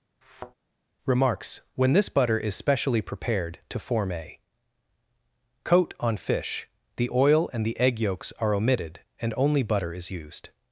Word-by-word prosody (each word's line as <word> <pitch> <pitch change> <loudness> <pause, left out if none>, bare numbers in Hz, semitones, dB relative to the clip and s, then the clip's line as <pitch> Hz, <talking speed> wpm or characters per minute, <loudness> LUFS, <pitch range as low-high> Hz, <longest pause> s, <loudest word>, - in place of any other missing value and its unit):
Remarks. 130 -4 +2
When 130 +1 +3
this 200 +2 +4
butter 120 -5 +2
is 110 -3 0
specially 135 -3 +3
prepared 95 -6 -4
to - - -4
form 110 -6 -2
a. 80 -2 -9 1.3
coat 175 0 +3
on 115 -3 -1
fish, - - -2 0.3
the 120 - 0
oil 145 +6 +4
and 115 -3 -3
the 115 +1 -3
egg 125 -2 +2
yolks 95 -4 0
are 110 -2 +1
omitted 100 -6 0 0.2
and 115 0 -1
only 140 +1 +3
butter 100 -7 -2
is 90 0 -2
used. 80 -5 -8
115 Hz, 145 wpm, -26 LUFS, 100-130 Hz, 1.3 s, this